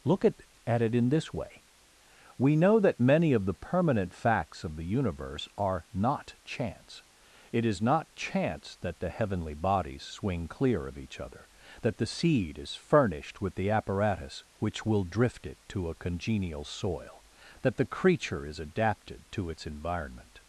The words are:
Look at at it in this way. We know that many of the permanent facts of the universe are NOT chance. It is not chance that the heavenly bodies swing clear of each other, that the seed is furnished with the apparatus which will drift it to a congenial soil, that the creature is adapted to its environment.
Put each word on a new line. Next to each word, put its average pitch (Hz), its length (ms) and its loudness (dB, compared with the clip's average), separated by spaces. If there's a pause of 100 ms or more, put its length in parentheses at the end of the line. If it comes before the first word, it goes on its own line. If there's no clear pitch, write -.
Look 170 220 2
at - 180 2 (220)
at 117 160 2
it 113 140 2
in 120 140 4
this - 240 0
way. - 300 -8 (760)
We 139 180 4
know 196 240 6
that 190 200 4
many 147 340 6
of 101 120 2
the 95 80 0
permanent 135 600 0
facts 107 500 0
of 80 120 -6
the 80 100 -8
universe 76 640 -2 (100)
are 95 360 0
NOT 120 500 -2
chance. - 600 -8 (480)
It 117 140 0
is 104 160 0
not 147 340 0
chance - 680 -4
that 87 180 -6
the 90 100 -2
heavenly 90 440 -4
bodies 78 500 -2
swing 85 440 -4
clear 101 400 0
of 67 100 -12
each 67 220 -14
other, - 300 -14 (320)
that 110 160 0
the 113 80 0
seed 107 520 0
is 71 180 -10
furnished 107 680 2
with 95 140 -2
the 98 140 0
apparatus 98 760 0 (140)
which - 280 -4
will 107 180 2
drift 107 420 -2
it - 120 -12 (120)
to 87 200 -4
a 80 60 -6
congenial 87 680 -4
soil, - 600 -8 (380)
that - 160 0
the 131 80 2
creature 104 600 0
is 78 140 -10
adapted 101 720 -4
to 87 180 -4
its - 160 -10
environment. 76 720 -8 (100)